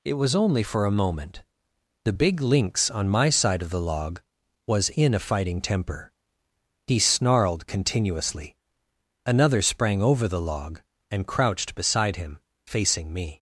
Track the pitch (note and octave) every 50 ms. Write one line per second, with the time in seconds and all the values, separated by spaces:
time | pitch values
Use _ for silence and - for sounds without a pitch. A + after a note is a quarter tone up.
0 | _ - C#3+ C#3+ C#3 C3 C3+ G3 A3 G#3 D3 A#2 G#2+ - - A2 G#2 G2+ G2+ G2+
1 | G2 F#2 E2+ D2+ D2 - - - - _ _ _ _ _ _ _ _ _ _ _
2 | _ A2+ G2+ G#2+ C#3+ F#3+ F#3+ D#3+ C#3 A#2+ C3+ D3 A2 F#2 - - - - B2 A2
3 | G2 G2 G2+ A2 C3+ D#3 D3 - - G#2+ F#2 F2+ F2+ E2+ F2+ F2+ E2+ E2 D#2 D#2
4 | D2+ D#2+ E2+ - _ _ _ _ _ _ _ _ _ - A2 G#2 F#2+ - - D#3
5 | D3+ C#3 A2 F#2+ - - A2 G2+ F#2+ F2+ F2 F2+ - - G#2 F#2+ F2 - D2 -
6 | - - _ _ _ _ _ _ _ _ _ _ _ _ _ _ _ - B2+ A2
7 | - - - - B2+ B2+ B2+ A#2+ G#2 F#2 E2+ E2 - - - G2 F#2+ - - A#2+
8 | G#2+ G2 E2+ D#2+ - - - D2+ D2+ - _ _ _ _ _ _ _ _ _ _
9 | _ _ _ _ _ B2+ A#2+ B2 D3 D3+ C3 G#2 F#2 - - - A#2+ G#2+ G2+ G2
10 | G2+ C3 C#3+ B2 A#2 G2 F#2 F2 E2 E2 D2+ D2 D2 D#2 D#2+ - _ _ _ _
11 | _ _ G#2 G2 F#2 - - - C3 A#2 F#2 - - - - - G#2 - - A2+
12 | G#2+ G#2 F#2 F2+ E2+ D2+ D2 - _ _ _ _ _ - - A2+ G2+ - - F2+
13 | E2 D#2 E2+ F2+ F2 D#2+ D#2 _ _ _